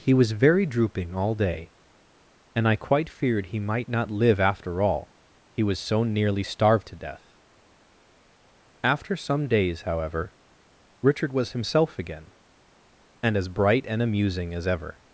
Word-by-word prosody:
He 130 Hz, -, +5 dB
was 125 Hz, -4 st, +5 dB
very 150 Hz, -, +5 dB
drooping 110 Hz, -, -2 dB
all 100 Hz, +4 st, -1 dB
day, 85 Hz, -6 st, -3 dB, 0.8 s
and 115 Hz, 0 st, +2 dB
I 110 Hz, -, +5 dB
quite 145 Hz, +8 st, 0 dB
feared 120 Hz, -11 st, -1 dB
he 100 Hz, +4 st, -6 dB
might 110 Hz, +4 st, -3 dB
not 115 Hz, -2 st, -2 dB
live 110 Hz, 0 st, +3 dB
after 95 Hz, -1 st, 0 dB
all, 100 Hz, -2 st, -1 dB, 0.3 s
he -, -, -5 dB
was 100 Hz, -3 st, 0 dB
so 110 Hz, +1 st, 0 dB
nearly 105 Hz, -3 st, 0 dB
starved 105 Hz, +1 st, +2 dB
to -, -, -16 dB
death. -, -, -14 dB, 1.5 s
After 190 Hz, +6 st, 0 dB
some 145 Hz, -1 st, -2 dB
days, 95 Hz, -9 st, +1 dB
however, 80 Hz, 0 st, -5 dB, 0.7 s
"Richard 140 Hz, +1 st, +2 dB
was 130 Hz, -3 st, -1 dB
himself 155 Hz, +7 st, +1 dB
again," 80 Hz, -3 st, -10 dB, 0.9 s
and 115 Hz, -3 st, +1 dB
as 95 Hz, -2 st, -1 dB
bright 105 Hz, +7 st, +3 dB
and 110 Hz, +1 st, -2 dB
amusing 100 Hz, -6 st, -1 dB
as 85 Hz, +1 st, -7 dB
ever. 90 Hz, -2 st, -4 dB
105 Hz, 150 wpm, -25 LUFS, 95-120 Hz, 1.5 s, He